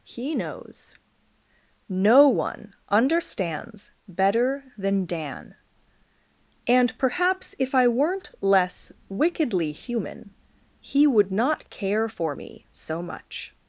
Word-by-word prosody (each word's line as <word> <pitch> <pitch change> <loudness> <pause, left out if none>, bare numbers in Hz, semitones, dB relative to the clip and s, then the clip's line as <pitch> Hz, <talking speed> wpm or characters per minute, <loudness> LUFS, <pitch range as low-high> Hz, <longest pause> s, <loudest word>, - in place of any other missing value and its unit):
He 270 +6 -5
knows. - - -6 0.9
No 215 +9 +7
one 210 -5 -1 0.2
understands 210 - 0 0.2
better 230 +9 +1
than 195 -1 0
Dan. 160 -5 -6 1.1
And 245 0 +4
perhaps 360 +8 0
if 265 0 -1
I 255 -1 +6
weren't 300 +11 0
less 190 -2 +3 0.2
wickedly 195 - 0
human, 215 +3 -6 0.5
he 285 +1 +3
would 210 -9 +4
not 245 +10 0
care 210 +2 -1
for 165 -9 -3
me 145 - -11
so 160 +1 -1
much." 175 - -9
225 Hz, 105 wpm, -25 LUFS, 190-265 Hz, 1.1 s, No